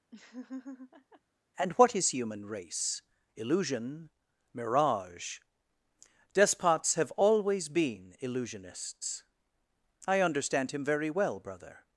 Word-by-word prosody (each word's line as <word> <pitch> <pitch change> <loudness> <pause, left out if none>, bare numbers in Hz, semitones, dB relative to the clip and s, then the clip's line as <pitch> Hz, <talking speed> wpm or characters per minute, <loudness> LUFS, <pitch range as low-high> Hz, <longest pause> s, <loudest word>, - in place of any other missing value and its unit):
And - - -1
what 245 -3 +7
is 180 -2 +4
human 110 -4 -6
race? 95 -7 -4 0.3
Illusion, 140 - -3 0.4
mirage... 115 -8 -1 0.9
despots 175 -5 +4
have 155 -2 0
always 200 -4 +3
been 110 - -2
illusionists. 115 -8 -7 0.8
I 190 0 +3
understand 140 -6 +1
him 145 -2 -6
very 150 +1 0
well, 190 - -1
brother. 95 -2 -16
145 Hz, 90 wpm, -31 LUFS, 110-180 Hz, 0.9 s, what